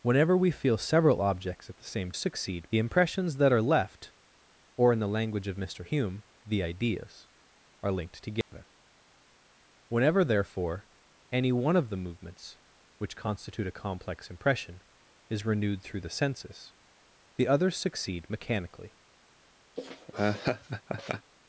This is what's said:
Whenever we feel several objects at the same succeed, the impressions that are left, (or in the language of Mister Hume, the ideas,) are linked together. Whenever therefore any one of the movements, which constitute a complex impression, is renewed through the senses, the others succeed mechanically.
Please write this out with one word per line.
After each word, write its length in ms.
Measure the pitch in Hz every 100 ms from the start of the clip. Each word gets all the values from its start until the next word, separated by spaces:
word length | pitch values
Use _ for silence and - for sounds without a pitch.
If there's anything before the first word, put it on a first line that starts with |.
Whenever 320 | 123 127 160
we 140 | 185 180
feel 300 | - 131 110
several 420 | - 160 160 123
objects 480 | 98 92 92 85 -
at 80 | -
the 60 |
same 280 | - 110 92 -
succeed, 540 | 185 - - 87 -
the 80 | 110
impressions 580 | 113 180 180 - 180 135
that 160 | 139
are 80 | 120
left, 520 | 117 151 98 - - _ _ _ _ _ _
(or 160 | - 123
in 100 | 113
the 140 | 104
language 320 | 107 110 107 98
of 100 | 95
Mister 260 | 92 -
Hume, 400 | - 151 107 98 _ _
the 200 | 101 104
ideas,) 680 | 85 90 117 98 - - - _ _ _ _ _
are 80 | 104
linked 320 | 95 78 -
together. 440 | - 107 - - - _ _ _ _ _ _ _ _ _ _ _ _
Whenever 380 | 117 135 190
therefore 640 | 160 104 98 - 87 90 - _ _ _ _
any 220 | 123 127
one 240 | 123 135 180
of 140 | 117
the 60 | 98
movements, 600 | 90 82 85 - - - _ _ _ _
which 220 | 104 -
constitute 500 | 110 101 - - 95
a 120 | -
complex 500 | 101 92 - 85 -
impression, 520 | 90 139 131 - 90 _ _ _ _ _
is 160 | 110
renewed 380 | 110 107 104 98
through 180 | - 101
the 140 | -
senses, 580 | - 143 131 - - - _ _ _ _ _ _
the 120 | - 127
others 280 | 143 185
succeed 540 | - 185 - - 87 -
mechanically. 680 | 107 - 110 87 - 92 _ _ _ _ _ _ _ _ - - - - - 104 104 - 117 - 113 _ - - - _ _